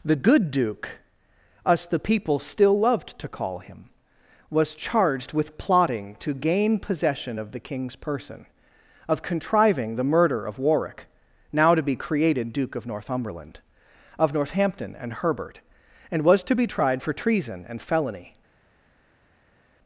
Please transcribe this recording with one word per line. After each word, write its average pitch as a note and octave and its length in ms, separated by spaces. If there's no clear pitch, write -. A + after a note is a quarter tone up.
"The D#3 120
good G3 340
Duke," A#2+ 480
us E3+ 220
the E3 140
people G#3+ 400
still G3+ 400
loved A3 400
to - 80
call F#2 320
him, F#2 300
was D3+ 240
charged D3 600
with D3+ 260
plotting B2+ 560
to - 180
gain F#3+ 460
possession C#3+ 600
of G#2+ 140
the B2 80
King's C3 380
person, A#2 480
of D#3+ 120
contriving E3 760
the B2+ 80
murder C#3+ 420
of G#2 120
Warwick, C3 500
now D#3+ 240
to D#3+ 60
be C3+ 160
created C#3+ 560
Duke C3 220
of A2 100
Northumberland, G#2 760
of D3+ 160
Northampton D3+ 600
and A#2 180
Herbert, G#2+ 460
and D#3 140
was F#3+ 200
to B3+ 120
be A#3+ 100
tried C3+ 380
for D3 140
treason B2+ 520
and A2+ 140
felony. A#2+ 560